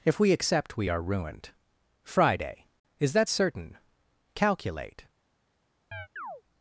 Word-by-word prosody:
If 160 +3 +2
we 210 -2 +6
accept 165 -4 +1
we 100 -4 -2
are 85 -1 -1
ruined. 90 -3 -6 0.5
Friday. - - +1 0.3
Is 145 -2 +1
that 220 +5 +3
certain? 155 - -1 0.6
Calculate! 205 -2 -2
150 Hz, 100 wpm, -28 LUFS, -, 0.6 s, we